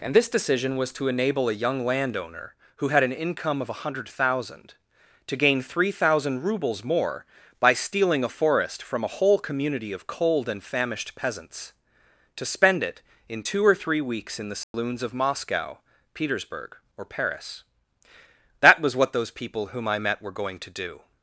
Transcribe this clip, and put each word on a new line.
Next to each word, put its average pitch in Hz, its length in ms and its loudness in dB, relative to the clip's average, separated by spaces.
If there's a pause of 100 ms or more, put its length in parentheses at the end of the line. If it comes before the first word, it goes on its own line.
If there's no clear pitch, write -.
And 135 140 -4
this 233 120 8
decision 135 480 0
was 131 180 -2
to 135 140 -2
enable 131 400 2
a 110 60 2
young 120 320 -2
landowner, 107 680 -2 (220)
who 143 100 -2
had 139 160 4
an 127 80 0
income 156 500 -2
of 120 80 -4
a - 160 -8
hundred 135 240 -6
thousand, 127 640 -4 (540)
to - 80 -4
gain 135 260 4
three 180 300 0
thousand 143 500 2
rubles 147 420 -2
more 113 420 -2 (340)
by 123 140 8
stealing 170 500 2
a 120 60 0
forest 135 520 2
from 117 220 -4
a 104 40 -2
whole 196 300 4
community 139 540 -4
of 95 160 -8
cold 160 420 0
and 101 140 -6
famished 123 520 -4
peasants, 95 580 -6 (600)
to - 80 -10
spend 185 400 2
it, 87 200 -8 (260)
in 113 140 -6
two 202 240 -2
or 196 100 8
three 156 260 -2
weeks 120 380 -6
in 104 80 -6
the 104 80 -8
saloons 117 480 -6
of 113 100 -6
Moscow, 101 680 -2 (340)
Petersburg, 107 640 -6 (200)
or 98 80 -12
Paris. - 600 -8 (960)
That 165 200 10
was 135 140 0
what 131 180 4
those 117 180 -2
people 110 360 -6
whom 117 200 -6
I 107 120 0
met 104 240 -2
were 101 80 -8
going 95 300 -6
to 98 100 -14
do. 87 300 -8 (220)